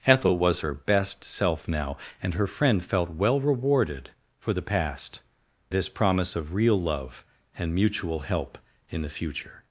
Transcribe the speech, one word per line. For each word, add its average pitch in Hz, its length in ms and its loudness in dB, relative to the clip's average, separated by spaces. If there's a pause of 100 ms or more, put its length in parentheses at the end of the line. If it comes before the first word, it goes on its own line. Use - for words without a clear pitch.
Ethel 110 300 6
was 87 240 2
her 76 140 -4
best 98 500 -2
self 85 440 -2
now, 73 300 -2 (240)
and 92 120 -2
her 98 140 0
friend 113 360 2
felt 87 260 0
well 104 300 2
rewarded 131 720 0 (260)
for - 160 -4
the 90 80 -2
past 80 600 -4 (480)
this 92 200 0
promise 92 460 2
of 80 180 -4
real 107 280 2
love 71 440 -4 (320)
and 82 180 -2
mutual 90 460 0
help 73 360 -4 (320)
in 82 120 -4
the 76 80 -4
future. - 600 -8